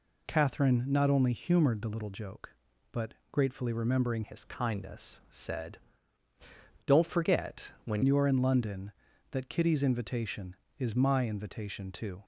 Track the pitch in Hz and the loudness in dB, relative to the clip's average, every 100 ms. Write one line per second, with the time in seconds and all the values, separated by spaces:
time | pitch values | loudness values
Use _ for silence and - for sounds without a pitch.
0 | _ _ - 156 143 - 135 120 131 139 | _ _ -2 2 2 2 4 4 2 2
1 | 143 139 127 117 - 175 147 107 107 110 | 4 4 2 0 2 4 4 2 -4 -6
2 | 107 95 101 - - _ _ _ _ 123 | -8 -8 -10 -10 -18 _ _ _ _ -6
3 | 113 - _ - 135 - 123 113 117 131 | -6 -8 _ 0 0 0 -4 0 2 2
4 | 120 113 107 - - - 120 101 90 82 | 2 0 -4 -8 -10 -4 -4 -2 -6 -8
5 | - - _ - - 82 82 - _ _ | -8 -8 _ -4 -2 -4 -8 -14 _ _
6 | _ _ _ _ - - - _ - 143 | _ _ _ _ -20 -20 -20 _ 4 4
7 | 170 175 165 151 85 - - - - 104 | 6 0 2 0 -2 -10 -16 -14 -4 2
8 | 135 143 143 131 127 127 110 98 101 _ | 4 4 4 2 2 2 0 -6 -10 _
9 | _ _ _ 131 131 - 170 151 135 120 | _ _ _ -8 -4 0 2 2 2 0
10 | 113 120 113 - 92 - _ _ 123 110 | -2 -4 -4 -6 -10 -12 _ _ -2 2
11 | 139 135 120 104 101 - 104 - 95 - | 2 2 0 -4 -6 -8 -8 -8 -8 -6
12 | 107 92 | -8 -8